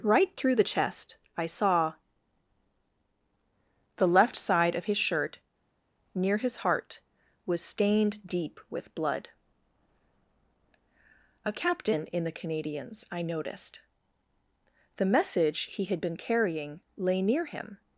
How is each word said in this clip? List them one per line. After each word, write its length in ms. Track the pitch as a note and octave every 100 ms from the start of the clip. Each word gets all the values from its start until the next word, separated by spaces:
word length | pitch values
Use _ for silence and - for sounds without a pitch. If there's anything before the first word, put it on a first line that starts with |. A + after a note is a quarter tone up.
Right 320 | G#3+ A3 F#4+
through 200 | - C4
the 80 | A#3+
chest, 560 | - - D3 - - - _ -
I 80 |
saw. 500 | E3 - G#3 F3 D#3+ - _ _ _ _ _ _ _ _ _ _ _ _ _ _ _ _ _ _ _ -
The 100 | F3+
left 300 | F3+ A#3+ -
side 400 | - F3 E3+ F3
of 100 | F#3+
his 120 | G3+
shirt, 420 | - D#3+ C#3+ - _ _ _ _ _ _ _
near 220 | F#3 F#3+ G#3
his 200 | B3 -
heart, 440 | F#3 D#3+ _ - _ _ _ _
was 160 | - E3+
stained 640 | - - G3+ G#3+ G#3+ G#3
deep 360 | F#3 F3+ D#3 - -
with 240 | B2+ -
blood. 360 | - D3+ C3 - _ _ _ _ _ _ _ _ _ _ _ _ _ _ _ _ _ _ _ _ _
A 60 | G#3
captain 560 | G#3+ F4 F4 - D#3+ -
in 160 | F3
the 80 | E3
Canadians, 760 | - E3 D#3 D#3 D3 B2+ A3 -
I 100 | F3
noticed. 600 | E3 E3 D3+ - - - _ _ _ _ _ _ _ _ _ _ _
The 100 | -
message 580 | F#3+ A#3 G4 - D#3 D#3 -
he 100 | -
had 140 | F#3 F3
been 180 | F3 E3
carrying 640 | - A#3 G#3 D#3+ D3 D3+ _
lay 260 | - F#3 F#3
near 240 | F#3+ C4+
him. 340 | D#4+ F3+ - G3+ _